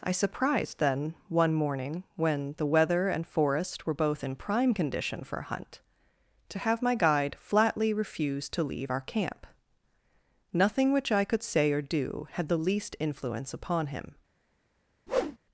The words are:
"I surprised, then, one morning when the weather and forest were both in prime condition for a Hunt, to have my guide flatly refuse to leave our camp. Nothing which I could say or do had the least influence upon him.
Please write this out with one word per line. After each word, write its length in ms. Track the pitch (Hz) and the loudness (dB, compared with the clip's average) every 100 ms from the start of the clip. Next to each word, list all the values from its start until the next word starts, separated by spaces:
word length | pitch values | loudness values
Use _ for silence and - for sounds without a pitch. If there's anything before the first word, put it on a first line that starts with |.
"I 80 | - | -2
surprised, 680 | 180 196 - 269 269 - - | -2 -2 0 0 0 -2 0
then, 340 | 147 135 151 165 _ | 0 2 -2 -6 _
one 240 | 165 165 | 2 4
morning 520 | 156 147 135 131 170 - | 2 0 -2 -4 -6 -10
when 380 | - 160 147 139 | -2 0 0 -4
the 120 | 147 | -2
weather 420 | 151 156 160 175 196 | 2 4 6 4 2
and 200 | 165 165 | 0 -2
forest 580 | - 147 143 185 - | 2 2 2 -2 -6
were 80 | - | -4
both 300 | 147 151 151 | 0 0 0
in 120 | 131 | -4
prime 380 | 135 - 214 262 | -6 0 2 2
condition 500 | 208 151 - - - | 2 0 0 -4 -6
for 160 | - - | -6 -8
a 40 | |
Hunt, 380 | - - - - _ _ _ _ _ _ _ | -4 -6 -8 -18 _ _ _ _ _ _ _
to 80 | 190 | -4
have 220 | 220 226 | -2 0
my 140 | 247 | 0
guide 400 | 240 165 147 143 - | 4 4 4 0 -4
flatly 560 | - 208 226 - 220 | 2 4 4 2 0
refuse 560 | 214 214 - 147 139 - | 0 -4 -2 -2 -2 -4
to 140 | - | -2
leave 280 | 147 76 131 | -2 -4 -4
our 120 | 131 | -4
camp. 440 | - 220 175 - - _ _ _ _ _ _ _ _ _ _ | -2 -2 -2 -6 -18 _ _ _ _ _ _ _ _ _ _
Nothing 400 | 175 202 - 269 | 0 2 2 2
which 180 | 277 269 | 2 2
I 140 | 208 202 | 0 0
could 160 | 220 | -2
say 300 | - 160 147 | 0 2 2
or 100 | 147 | 0
do 460 | 143 156 131 - - | -2 -2 -2 -6 -8
had 160 | - 156 | -6 0
the 100 | |
least 400 | 165 165 208 - - | 0 2 -2 -4 -4
influence 560 | 156 143 127 110 131 | -4 -4 -6 -6 -8
upon 320 | 160 - 170 151 | -10 -4 -2 -2
him. 300 | 139 - - _ _ _ _ _ _ _ _ - 523 311 247 _ | -6 -12 -18 _ _ _ _ _ _ _ _ -2 -2 -2 -12 _